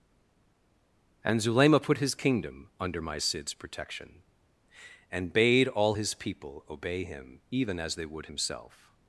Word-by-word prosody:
And 115 +2 +2
Zulema 135 +7 +7
put 150 +1 +1
his 140 -3 0
kingdom 110 - -2
under 90 -2 -4
my 80 -2 -7
Cid's - - -1
protection, - - -12 0.9
and 90 -1 -5
bade 120 +4 +6
all 105 -3 +2
his 105 -2 -1
people - - -10
obey 90 +1 -6
him 65 -7 -12
even 125 -9 -2
as 80 -2 -3
they 80 -2 -8
would 75 0 -12
himself. 75 -3 -6
100 Hz, 140 wpm, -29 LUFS, 80-125 Hz, 0.9 s, Zulema